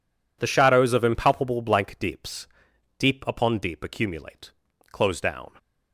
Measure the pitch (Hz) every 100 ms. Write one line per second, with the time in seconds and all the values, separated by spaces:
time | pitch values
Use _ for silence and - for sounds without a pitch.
0 | _ _ _ _ 120 - 135 127 127 123
1 | 117 117 143 - 131 120 117 104 98 -
2 | 95 67 - - - _ _ _ _ _
3 | 135 135 - - 117 110 92 78 - -
4 | 110 78 69 _ - _ _ _ _ -
5 | 104 87 92 67 - _ _ _ _